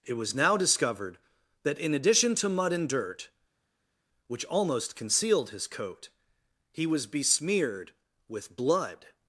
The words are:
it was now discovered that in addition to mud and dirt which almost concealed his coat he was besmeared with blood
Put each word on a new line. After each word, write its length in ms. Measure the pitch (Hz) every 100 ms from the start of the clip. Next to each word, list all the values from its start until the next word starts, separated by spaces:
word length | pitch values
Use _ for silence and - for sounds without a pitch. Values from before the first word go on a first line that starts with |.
it 100 | -
was 200 | 120 107
now 240 | 131 165 208
discovered 600 | 180 - 131 101 95 87 _ _ _ _
that 140 | 147 147
in 160 | 160
addition 400 | 147 156 226 240
to 140 | 226 202
mud 240 | 185 185
and 160 | 175 156
dirt 400 | 131 95 90 - _ _ _ _ _ _ _ _ _ _
which 180 | 120 -
almost 500 | 180 185 123 - -
concealed 540 | 110 - 226 190 113
his 180 | 101 -
coat 400 | - 101 85 - _ _ _ _ _ _
he 140 | - 165
was 200 | 156 107
besmeared 880 | 147 135 - 160 202 135 98 87 _ _ _ _
with 280 | 107 -
blood 540 | - 127 180 117 82 - _